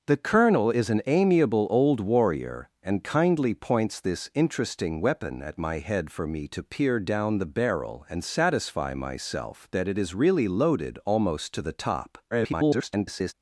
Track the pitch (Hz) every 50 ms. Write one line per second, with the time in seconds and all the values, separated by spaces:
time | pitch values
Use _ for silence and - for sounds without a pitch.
0 | _ - 147 143 - - - 220 233 233 196 131 104 113 117 120 113 104 110 107
1 | - 131 147 180 196 196 180 165 151 113 113 107 104 - 107 123 139 147 143 113
2 | 98 98 117 123 113 98 78 67 62 62 62 60 65 _ _ _ _ 92 101 95
3 | - - - 147 170 180 175 151 139 120 98 - - - 123 113 110 101 - -
4 | - 95 87 - - - _ 139 160 160 - - 120 - - - 98 82 80 80
5 | 85 127 156 - - 71 65 64 69 78 - - 82 80 80 78 69 - 107 95
6 | 80 78 - - 82 76 80 78 73 71 - 92 85 _ - - 147 135 123 113
7 | 92 85 104 104 104 107 110 98 95 80 73 113 120 123 98 76 58 55 57 64
8 | - - - 87 - - - - 160 180 156 110 - - - - 71 67 67 67
9 | 65 67 65 62 - - - 71 58 55 - - - _ - 95 92 98 98 104
10 | 101 80 87 98 139 180 190 165 117 98 90 104 143 170 151 85 73 64 58 58
11 | _ 101 104 110 107 90 78 73 - - - - 73 78 - - - 120 95 65
12 | - - _ - _ _ 117 120 110 - - 82 151 151 - 113 - - - 104
13 | 101 - - - 95 90 - _